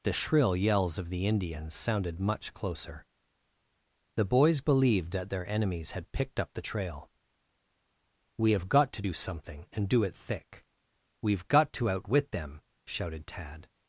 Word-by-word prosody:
The -, -, 0 dB
shrill 140 Hz, -, +4 dB
yells 95 Hz, -3 st, +2 dB
of 90 Hz, -2 st, -5 dB
the 90 Hz, +2 st, -2 dB
Indians 85 Hz, -7 st, -2 dB
sounded 95 Hz, -7 st, 0 dB
much 105 Hz, +3 st, -2 dB
closer. -, -, -6 dB, 1.1 s
The 110 Hz, -, +2 dB
boys 140 Hz, -, +5 dB
believed 130 Hz, -, +3 dB
that 95 Hz, -1 st, -4 dB
their 95 Hz, -2 st, -4 dB
enemies 95 Hz, -6 st, -1 dB
had -, -, -9 dB
picked -, -, -3 dB
up -, -, -4 dB
the -, -, -5 dB
trail. 85 Hz, -8 st, -6 dB, 1.3 s
"We 110 Hz, 0 st, +4 dB
have 95 Hz, -3 st, 0 dB
got 140 Hz, -1 st, +5 dB
to -, -, -3 dB
do 100 Hz, -3 st, -3 dB
something, 80 Hz, -2 st, -2 dB
and 100 Hz, -3 st, -2 dB
do 120 Hz, -1 st, +4 dB
it 95 Hz, -3 st, -2 dB
thick. -, -, -9 dB, 0.6 s
We've 100 Hz, -4 st, 0 dB
got 145 Hz, +2 st, +5 dB
to 120 Hz, -5 st, +1 dB
outwit 130 Hz, +10 st, +1 dB
them," 75 Hz, -2 st, -7 dB, 0.2 s
shouted 80 Hz, -2 st, -5 dB
Tad. 80 Hz, 0 st, -10 dB
95 Hz, 160 wpm, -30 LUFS, 85-110 Hz, 1.3 s, boys